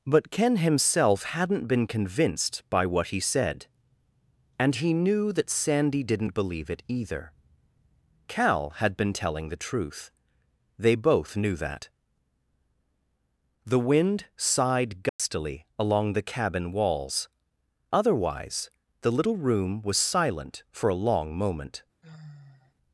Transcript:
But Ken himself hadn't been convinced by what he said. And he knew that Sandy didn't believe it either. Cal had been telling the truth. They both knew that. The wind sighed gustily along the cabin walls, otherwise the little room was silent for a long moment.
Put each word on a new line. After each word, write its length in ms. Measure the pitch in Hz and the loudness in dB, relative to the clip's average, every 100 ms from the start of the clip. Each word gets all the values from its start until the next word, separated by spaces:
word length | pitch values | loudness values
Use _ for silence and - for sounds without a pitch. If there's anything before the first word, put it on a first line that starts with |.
But 260 | - 147 - | 4 2 2
Ken 240 | - 240 | 0 2
himself 680 | 226 165 143 - 175 123 101 | 4 4 4 4 4 4 4
hadn't 440 | - 165 180 190 117 | 0 -4 0 -2 0
been 180 | 123 | 0
convinced 760 | 113 113 95 104 143 76 - - _ | 2 0 -2 2 0 0 -6 -6 _
by 160 | 95 90 | 0 2
what 200 | 87 85 | 0 0
he 120 | 98 | -2
said. 480 | - 139 95 67 - _ _ _ _ _ _ _ _ - | 0 0 0 -4 -14 _ _ _ _ _ _ _ _ 0
And 160 | 131 | 0
he 180 | 123 165 | 2 0
knew 380 | 165 180 208 208 | 2 2 2 0
that 160 | 175 - | -2 -2
Sandy 540 | - - 147 147 139 | -2 0 2 2 0
didn't 300 | 120 107 107 | -2 -2 0
believe 360 | 107 98 82 76 | -2 -4 -4 -6
it 120 | 87 - | -8 -6
either. 460 | 123 107 73 78 _ _ _ _ _ _ _ _ _ - | -6 -4 -8 -10 _ _ _ _ _ _ _ _ _ -10
Cal 440 | - 233 90 73 - | -2 0 0 -4 -2
had 200 | 107 92 | -2 0
been 160 | 101 | -2
telling 360 | 98 90 78 78 | 0 -2 -4 -6
the 120 | 80 | -8
truth. 500 | - 123 76 - - _ _ _ _ _ _ - | -4 -4 -4 -8 -18 _ _ _ _ _ _ 2
They 180 | 113 | 2
both 420 | 117 156 120 78 107 | 4 4 2 0 -2
knew 180 | 104 | -2
that. 340 | 82 73 71 - _ _ _ _ _ _ _ _ _ _ _ _ _ _ _ _ _ | -2 -4 -8 -14 _ _ _ _ _ _ _ _ _ _ _ _ _ _ _ _ _
The 160 | 107 127 | -2 0
wind 460 | 120 147 185 202 - | 4 4 2 -2 -6
sighed 680 | - - - 127 127 123 92 | -6 0 2 2 0 -2 -4
gustily 640 | - - - 85 78 67 _ - | -6 -4 -4 -4 -4 -8 _ -4
along 360 | 107 104 107 | 2 2 2
the 100 | 101 | -2
cabin 480 | - - 104 90 87 | -4 -4 -2 -2 -4
walls, 580 | 98 101 76 67 - - _ _ _ _ _ _ | 0 0 0 -4 -6 -6 _ _ _ _ _ _
otherwise 800 | 190 220 143 85 71 - - - _ _ _ | 0 2 2 0 -4 -8 -10 -10 _ _ _
the 100 | 117 | 0
little 240 | 123 214 214 | 2 0 0
room 460 | 135 107 95 107 | 2 2 0 -2
was 160 | 104 98 | -2 -2
silent 640 | - 185 156 80 67 - _ | 0 0 0 -2 -10 -16 _
for 180 | - 113 | -2 0
a 140 | 90 | 2
long 340 | 110 95 78 82 | 0 0 -2 -2
moment. 460 | 101 78 69 - _ _ - - - 143 139 135 131 _ _ | -2 -2 -8 -14 _ _ -20 -20 -20 -20 -20 -20 _ _ _